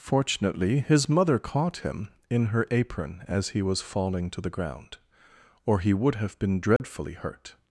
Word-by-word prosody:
Fortunately 105 Hz, -4 st, +1 dB
his 140 Hz, +1 st, +5 dB
mother 180 Hz, +5 st, +5 dB
caught 165 Hz, +4 st, -2 dB
him 105 Hz, +2 st, -6 dB, 0.2 s
in 120 Hz, -1 st, +2 dB
her 115 Hz, +1 st, +1 dB
apron 90 Hz, -8 st, -2 dB
as 100 Hz, -1 st, -1 dB
he 105 Hz, -, -2 dB
was 95 Hz, -1 st, 0 dB
falling 95 Hz, -2 st, -3 dB
to -, -, -8 dB
the -, -, -4 dB
ground, -, -, -8 dB, 0.7 s
or 105 Hz, -, +3 dB
he 100 Hz, +2 st, +2 dB
would 125 Hz, +8 st, +2 dB
have 105 Hz, -2 st, -5 dB
been 95 Hz, -3 st, +1 dB
dreadfully 120 Hz, +8 st, 0 dB
hurt. -, -, -11 dB
105 Hz, 170 wpm, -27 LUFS, 95-130 Hz, 0.7 s, his